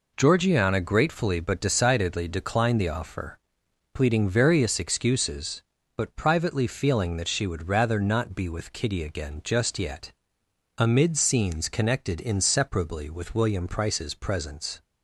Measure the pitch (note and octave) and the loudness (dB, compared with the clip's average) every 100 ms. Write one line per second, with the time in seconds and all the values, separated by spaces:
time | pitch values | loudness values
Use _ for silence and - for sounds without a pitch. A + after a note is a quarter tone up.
0 | _ - C3+ F3+ F#3 D#3 G2 F#2+ F2 G2+ | _ 2 4 6 4 4 4 2 2 2
1 | D#3+ - G#2+ F2 E2+ F#2+ G2 - B2 B2+ | 2 0 -2 -2 -2 -2 0 2 2 2
2 | F2+ F2 F2 F#2 - A#2 A#2 A#2 F2 F2+ | 0 -2 -4 -4 -2 0 2 2 0 -4
3 | - - - - _ _ _ _ _ - | -8 -10 -12 -14 _ _ _ _ _ 0
4 | B2+ A2 G2+ G2+ C#3 E3+ A2+ - F2 - | 2 4 4 4 4 4 2 -2 -4 -2
5 | A#2 B2+ - C#2+ D2 - _ _ _ - | 0 0 -2 -6 -10 -12 _ _ _ -8
6 | A2 - D#3 E3+ D#3+ C3+ A#2 - C#3 A#2+ | -6 -2 0 2 0 -2 -2 0 0 2
7 | F2+ E2 E2+ - G2+ D#2+ D#2+ G2+ A#2+ A2 | 0 -2 -4 -4 -4 -4 0 2 2 2
8 | G2+ A2+ A2+ F#2+ F2+ E2 - - A#2 F#2+ | 2 0 -2 -6 -6 -6 -10 -6 -4 -2
9 | D#2 D#2+ C#2+ D2 - A#2 A#2 - E2 C2+ | -4 -8 -8 -8 -2 0 0 -4 -6 -6
10 | - _ _ _ _ _ _ - A2+ B2 | -14 _ _ _ _ _ _ 0 4 4
11 | E3+ D3+ - B2+ G2 D#2+ - - A2 C3 | 4 2 2 2 0 -2 -4 -2 0 0
12 | - E2 - G2 - - C3+ G#2 D#2+ D#2+ | -2 -4 -2 0 2 0 0 -2 -4 -6
13 | D2 E2+ F2 A2+ A2 G2 F2 - G#2+ - | -8 -10 -4 0 0 0 -2 -2 -2 -2
14 | D2 - - F#2+ D2 D2 - - _ _ | -6 -8 -4 -4 -4 -10 -10 -12 _ _